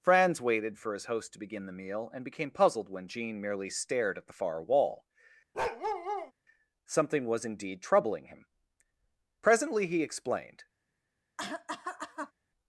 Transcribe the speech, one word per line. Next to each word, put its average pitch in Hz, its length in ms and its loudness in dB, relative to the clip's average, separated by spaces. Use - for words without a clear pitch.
Franz 180 400 6
waited 113 380 0
for 110 140 -4
his 98 120 -8
host 113 280 -4
to - 60 -20
begin 101 280 -8
the 95 40 -12
meal 95 420 -8
and 127 120 -10
became 139 240 -6
puzzled 117 400 4
when 92 180 -8
Jean 113 320 -6
merely 101 300 -4
stared 104 480 -2
at 87 80 -14
the - 80 -20
far 82 320 -4
wall. 123 420 2
Something 151 400 0
was 113 200 0
indeed 95 380 -8
troubling 104 440 2
him. 76 200 -20
Presently 220 460 4
he 165 140 0
explained. 95 640 -4